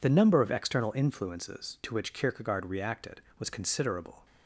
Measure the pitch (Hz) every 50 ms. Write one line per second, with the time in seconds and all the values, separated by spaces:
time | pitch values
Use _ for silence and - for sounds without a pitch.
0 | - 131 139 180 214 220 180 147 120 - 127 - - - - 131 113 107 - 135
1 | 135 147 - - 101 90 87 87 - 92 92 - - - - _ - - 117 110
2 | 101 - - - - 131 - - 117 113 101 95 95 90 95 95 98 110 113 -
3 | - - - - _ _ _ _ 110 - - - 92 - - - 139 123 95 87
4 | 80 - - - _ _ _ _ _